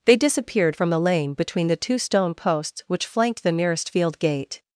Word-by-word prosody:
They 235 - +10
disappeared 240 - +1
from 170 +2 -1
the 165 -1 +1
lane 165 -5 +1
between 170 +3 -2
the 165 0 +2
two 250 +10 -1
stone 190 -7 +1
posts 160 -4 -3
which 180 0 -2
flanked 230 0 -1
the 175 - +2
nearest 170 -1 -1
field 170 -4 -1
gate. 145 -4 -2
175 Hz, 200 wpm, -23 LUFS, 165-210 Hz, -, They